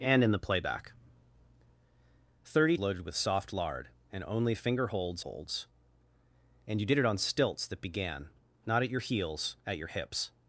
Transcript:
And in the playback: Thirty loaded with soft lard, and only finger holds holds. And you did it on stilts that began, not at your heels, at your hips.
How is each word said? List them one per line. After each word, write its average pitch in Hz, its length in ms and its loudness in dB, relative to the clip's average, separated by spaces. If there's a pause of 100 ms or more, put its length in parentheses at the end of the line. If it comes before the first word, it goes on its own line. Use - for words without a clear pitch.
And 131 220 6
in 110 80 6
the 101 80 2
playback: 78 540 -2 (1500)
Thirty 160 340 4
loaded 95 280 -2
with 87 100 -8
soft 98 380 0
lard, 76 340 -4 (240)
and 92 140 -8
only 113 280 0
finger 123 340 0
holds 90 360 -4
holds. - 480 -10 (1000)
And 107 140 -2
you 104 60 0
did 139 120 4
it 139 60 4
on 107 140 2
stilts - 500 0
that - 140 -10
began, 82 480 -6 (360)
not 113 160 2
at 127 80 0
your 123 120 -2
heels, 87 640 -2
at 98 120 -2
your 80 100 -8
hips. - 440 -6 (160)